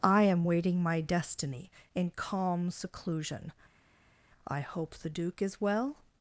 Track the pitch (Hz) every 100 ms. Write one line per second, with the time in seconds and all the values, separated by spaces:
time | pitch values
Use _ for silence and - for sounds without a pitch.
0 | 196 202 202 175 170 170 180 180 170 165
1 | 156 175 - - 139 131 - - - 180
2 | 175 - - 190 185 175 175 - 185 -
3 | - 160 151 - 170 - - _ _ _
4 | _ _ _ - - 143 143 175 160 -
5 | 165 151 170 - 196 - 202 208 262 294
6 | - _